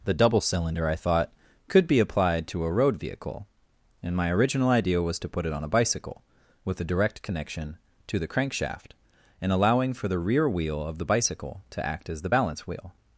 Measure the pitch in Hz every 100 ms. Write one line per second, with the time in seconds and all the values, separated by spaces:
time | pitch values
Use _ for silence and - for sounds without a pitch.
0 | - 85 117 110 - 90 82 82 80 80
1 | 90 82 - _ _ _ _ 190 165 135
2 | 104 - 90 82 80 90 82 95 139 92
3 | 67 - - - - _ _ _ _ _
4 | 90 90 85 90 135 135 127 120 90 87
5 | 85 82 78 92 80 73 76 113 117 -
6 | - - _ _ _ _ - 95 82 90
7 | 107 - - 82 76 - 76 80 _ _
8 | - 101 80 - 135 - 69 - - -
9 | _ _ _ _ 92 95 101 123 131 123
10 | 101 90 87 131 156 87 78 76 76 80
11 | 85 110 113 82 69 95 - - - 78
12 | - 80 85 127 101 82 - - 87 _
13 | _